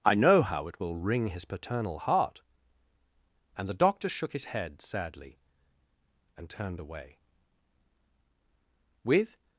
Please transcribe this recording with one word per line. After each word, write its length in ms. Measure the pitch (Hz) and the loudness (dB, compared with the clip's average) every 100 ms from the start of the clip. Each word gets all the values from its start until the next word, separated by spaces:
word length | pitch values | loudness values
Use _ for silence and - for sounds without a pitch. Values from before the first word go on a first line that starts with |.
I 120 | 107 | 6
know 260 | 104 143 196 | 6 8 6
how 260 | 104 78 78 | 6 -2 -6
it 120 | - | -6
will 160 | 87 | -6
wring 320 | 85 92 120 110 | -2 0 0 0
his 180 | 87 | -4
paternal 540 | - 95 - 120 104 78 | -8 -10 -4 -4 -4 -4
heart!" 420 | - 180 - - _ _ _ _ _ _ _ _ _ _ _ | 0 2 0 -4 _ _ _ _ _ _ _ _ _ _ _
and 140 | - 98 | -8 -6
the 100 | 95 | 2
Doctor 300 | 185 202 190 | 2 2 -6
shook 240 | - 156 | -6 -6
his 120 | 139 | -6
head 360 | - 113 85 73 | -6 -4 -6 -8
sadly, 560 | - 104 85 69 69 - _ _ _ _ _ _ _ _ _ - | -8 -6 -6 -10 -18 -20 _ _ _ _ _ _ _ _ _ -18
and 120 | 85 | -14
turned 320 | - 98 87 | -6 -6 -6
away. 380 | 73 78 67 _ _ _ _ _ _ _ _ _ _ _ _ _ _ _ _ _ _ _ | -10 -12 -12 _ _ _ _ _ _ _ _ _ _ _ _ _ _ _ _ _ _ _
With 320 | 113 165 220 - _ | 2 2 2 -10 _